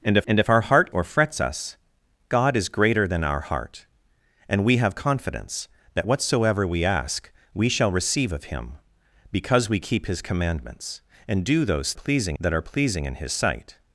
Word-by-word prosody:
And 105 Hz, -1 st, +3 dB
if 105 Hz, -, +3 dB
and 110 Hz, -1 st, +3 dB
if 105 Hz, -, +3 dB
our 115 Hz, 0 st, +7 dB
heart 105 Hz, -, +5 dB
or 90 Hz, -, -1 dB
frets 150 Hz, -, +1 dB
us, -, -, -4 dB, 0.5 s
God 125 Hz, +1 st, +3 dB
is 95 Hz, -5 st, 0 dB
greater 105 Hz, 0 st, +3 dB
than 85 Hz, -2 st, -2 dB
our 70 Hz, -2 st, -1 dB
heart, -, -, -7 dB, 0.6 s
and 100 Hz, 0 st, +1 dB
we 125 Hz, +1 st, +6 dB
have 120 Hz, -, +1 dB
confidence, 140 Hz, -3 st, -4 dB, 0.2 s
that -, -, -2 dB
whatsoever 115 Hz, -5 st, +2 dB
we 85 Hz, 0 st, -1 dB
ask, 90 Hz, -8 st, -1 dB, 0.2 s
we 110 Hz, +3 st, +2 dB
shall 115 Hz, -3 st, +2 dB
receive 90 Hz, +9 st, +1 dB
of 70 Hz, -, -7 dB
Him, -, -, -10 dB, 0.6 s
because 125 Hz, -3 st, +2 dB
we 105 Hz, -4 st, 0 dB
keep -, -, -3 dB
His -, -, -4 dB
Commandments, 85 Hz, -9 st, -5 dB, 0.3 s
and 95 Hz, -4 st, -1 dB
do 155 Hz, +2 st, +3 dB
those 70 Hz, -, -1 dB
pleasing 120 Hz, -, -1 dB
that 85 Hz, -1 st, -1 dB
are 80 Hz, -, 0 dB
pleasing 115 Hz, -, -1 dB
in 65 Hz, -, -7 dB
His -, -, -6 dB
sight." -, -, -2 dB
105 Hz, 185 wpm, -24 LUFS, 85-120 Hz, 0.6 s, our